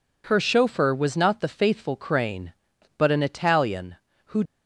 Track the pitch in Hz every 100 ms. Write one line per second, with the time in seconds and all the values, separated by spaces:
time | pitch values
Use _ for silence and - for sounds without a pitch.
0 | _ _ - 214 - 233 247 - 139 135
1 | 143 165 180 214 160 - 208 - - 131
2 | - 147 113 95 90 _ _ _ _ -
3 | 151 147 143 - 170 165 123 92 92 87
4 | _ _ _ - 196 _